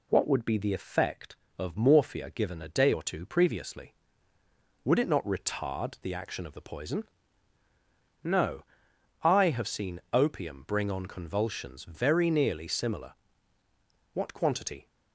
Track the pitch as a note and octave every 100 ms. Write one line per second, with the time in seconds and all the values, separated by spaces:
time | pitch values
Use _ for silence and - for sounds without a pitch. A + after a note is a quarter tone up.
0 | _ D3 - C3+ A#2 G#2+ G2+ F#2 - -
1 | F#2+ - - - _ - F#2 D#2+ B2 D3+
2 | - - C#2 - G2 E2+ D#2+ - C#3 E2
3 | - D#2+ F2 - F3 G2+ C#2 - C2+ _
4 | _ _ _ _ _ _ _ _ B2 D3
5 | G#3+ D3 G#2 F#2 - - C#2 C#2+ B2+ -
6 | F#2+ F2+ F#2 - E2 D#2 - D2 D#2+ D#3+
7 | - _ _ _ _ _ _ _ _ _
8 | _ _ D#3+ F#3+ G#2+ C2+ - _ _ _
9 | _ _ D#3+ G3 F#3 A#2+ A2 - G2 F2
10 | _ B2+ D3+ - E2+ C#2 C#2+ G#2 G2+ F#2+
11 | F2+ - E2 G2 A2 - C#2 B1+ - E2
12 | B2+ E3+ E3+ D#3 C3 D#2+ E2 - A#2+ E2+
13 | C2 - _ _ _ _ _ _ _ _
14 | _ - - - D#3+ B2 - C2+ _ _
15 | _